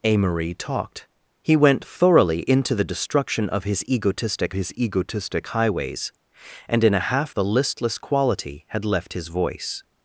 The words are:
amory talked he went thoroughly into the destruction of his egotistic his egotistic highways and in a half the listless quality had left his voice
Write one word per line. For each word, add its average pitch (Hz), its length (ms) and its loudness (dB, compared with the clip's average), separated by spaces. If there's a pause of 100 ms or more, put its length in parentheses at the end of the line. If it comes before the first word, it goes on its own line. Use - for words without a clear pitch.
amory 87 520 2
talked - 520 -8 (360)
he 156 120 4
went 143 300 4
thoroughly 117 540 4 (100)
into 131 240 2
the 101 140 0
destruction - 640 -2
of - 160 -4
his 101 220 -2
egotistic 101 680 -2
his 95 240 -4
egotistic 95 720 -2
highways 82 640 -2 (560)
and 113 160 2
in 104 100 6
a 92 160 0
half 135 260 -2
the 101 100 0
listless 117 540 -2
quality 113 720 -2
had 104 160 -6
left 101 300 -2
his 85 120 -6
voice 85 560 -4 (220)